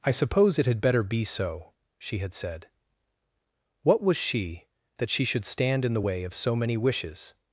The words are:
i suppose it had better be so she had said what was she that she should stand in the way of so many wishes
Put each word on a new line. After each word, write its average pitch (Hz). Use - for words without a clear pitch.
i 139
suppose 190
it 151
had 117
better 123
be 110
so 85
she -
had 95
said 82
what 202
was 190
she 87
that 117
she -
should 117
stand 131
in 117
the 113
way 95
of 90
so 117
many 117
wishes 110